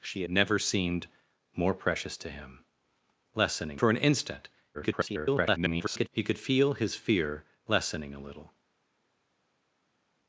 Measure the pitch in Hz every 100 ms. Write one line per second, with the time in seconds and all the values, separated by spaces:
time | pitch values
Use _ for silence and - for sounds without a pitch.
0 | - 98 85 95 101 101 - 104 90 87
1 | - _ _ _ _ - 90 92 - -
2 | - - 82 71 67 67 _ _ _ _
3 | _ _ _ 113 98 - 80 71 117 110
4 | 147 139 - - - _ _ 76 92 -
5 | - 101 78 139 - 87 87 82 90 -
6 | - - - 104 - 131 139 - 104 -
7 | - 98 76 76 - _ - 104 - 80
8 | 73 71 71 71 76 _ _ _ _ _
9 | _ _ _ _ _ _ _ _ _ _
10 | _ _